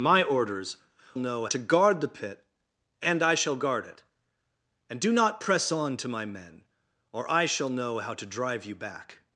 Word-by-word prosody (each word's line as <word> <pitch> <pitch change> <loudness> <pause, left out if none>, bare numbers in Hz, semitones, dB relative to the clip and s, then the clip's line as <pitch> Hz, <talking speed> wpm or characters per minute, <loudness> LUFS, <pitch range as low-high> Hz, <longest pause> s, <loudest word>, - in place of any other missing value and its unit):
My 185 +8 +7
orders 105 - -2 0.4
know 120 -2 -3
to 110 +5 -1
guard 175 - +4
the 145 - 0
pit, - - -12 0.6
and 170 0 +2
I 165 0 +5
shall 155 -3 +2
guard 130 - -2
it. - - -19 0.9
And 120 +1 -9
do 220 +4 +2
not 220 -2 +4
press 190 -3 +2
on 150 -4 -1
to 125 - -6
my 110 -2 -5
men, 90 -5 -15 0.5
or - - -6
I 170 +1 +4
shall 145 -3 0
know 120 -2 -3
how 115 +1 -7
to 105 - -10
drive 115 +2 -5
you 105 0 -10
back." - - -13
125 Hz, 185 wpm, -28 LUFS, 115-165 Hz, 0.9 s, My